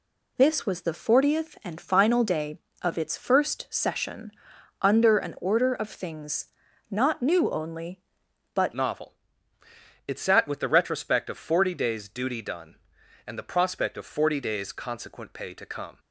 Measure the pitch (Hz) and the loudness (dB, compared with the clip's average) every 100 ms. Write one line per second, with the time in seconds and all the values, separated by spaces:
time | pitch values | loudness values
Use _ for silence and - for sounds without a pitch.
0 | _ _ _ - 285 302 - 175 - 160 | _ _ _ 4 4 4 -4 -2 -2 -4
1 | - 247 285 311 320 - - 160 - 185 | 4 4 6 0 -4 -10 -10 -10 2 4
2 | 214 240 214 165 151 156 _ _ 175 170 | 4 4 2 0 -2 -8 _ _ -4 -2
3 | 156 - - 269 285 - - - 190 - | -6 -8 4 4 4 -6 -8 -4 -4 -4
4 | - - 208 _ - - - _ 190 220 | -8 -8 -14 _ -20 -20 -20 _ 4 6
5 | 226 214 170 - 180 226 254 247 214 - | 6 4 0 -6 -2 0 0 -2 -6 -6
6 | 170 156 151 - - _ _ _ _ 214 | -8 -8 -8 -10 -10 _ _ _ _ 0
7 | 269 - 254 359 233 - 156 165 165 190 | 0 0 0 2 2 -2 -6 -8 -10 -12
8 | _ _ _ _ _ - 185 127 127 98 | _ _ _ _ _ -2 0 0 -2 -2
9 | - _ _ _ _ _ - - - _ | -12 _ _ _ _ _ -20 -20 -20 _
10 | - 131 - 196 - 143 127 156 175 156 | -8 -4 2 2 2 -4 2 2 2 -8
11 | - 123 - 104 - 165 185 156 123 113 | 0 -2 -2 -12 0 2 2 0 -2 -2
12 | 98 - 127 120 104 87 80 - _ _ | -8 -6 -4 -4 -8 -10 -12 -20 _ _
13 | _ - - 113 - 180 180 - 113 104 | _ -18 -12 -12 -2 0 0 0 -4 -4
14 | - - 156 147 120 107 98 - - 120 | -8 0 0 2 -2 -4 -6 -10 -8 -8
15 | - - 107 - 95 90 - - 90 67 | -10 -14 -14 -10 -12 -10 -12 -10 -10 -14
16 | _ | _